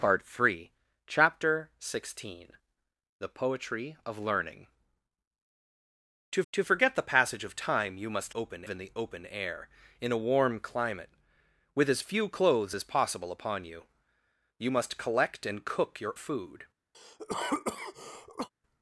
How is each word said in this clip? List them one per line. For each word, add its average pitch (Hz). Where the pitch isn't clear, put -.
PART 95
three 95
CHAPTER 156
sixteen -
THE 98
POETRY 131
OF 107
LEARNING 101
To 190
To 202
forget 247
the -
passage 123
of 101
time 107
you 107
must 101
open 98
in 95
the 95
open 98
air, 92
in 123
a 120
warm 120
climate, 113
with 143
as 127
few 208
clothes 117
as 101
possible 107
upon 95
you. 82
You 120
must 123
collect 127
and 104
cook -
your 107
food. 92